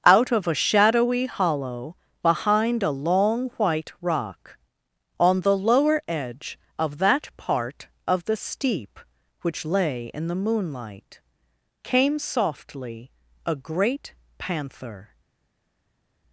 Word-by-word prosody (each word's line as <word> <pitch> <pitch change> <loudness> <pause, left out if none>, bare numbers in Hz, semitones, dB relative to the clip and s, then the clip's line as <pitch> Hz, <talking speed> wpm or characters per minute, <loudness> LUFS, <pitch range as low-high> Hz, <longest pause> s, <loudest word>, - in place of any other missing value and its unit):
Out 215 +8 +8
of 215 -6 +1
a 165 - +1
shadowy 235 - +4
hollow 145 - -2 0.3
behind 215 +7 +3
a 195 - +2
long 195 - +1
white 165 -8 0
rock, 150 - -4 0.6
on 185 +1 +4
the 200 0 +3
lower 275 +9 +4
edge 140 -4 -6 0.2
of 155 -2 -2
that 200 +10 +2
part - - -4 0.2
of 180 -1 0
the 220 - +1
steep 205 - -4 0.4
which 165 -2 -3
lay 155 -10 -1
in 155 +2 -5
the 175 - -3
moonlight, 165 - -4 0.6
came 275 +4 +3
softly 135 - -4 0.4
a 165 - +1
great 190 - -2 0.2
panther. 130 - -8
175 Hz, 110 wpm, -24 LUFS, 145-220 Hz, 0.6 s, Out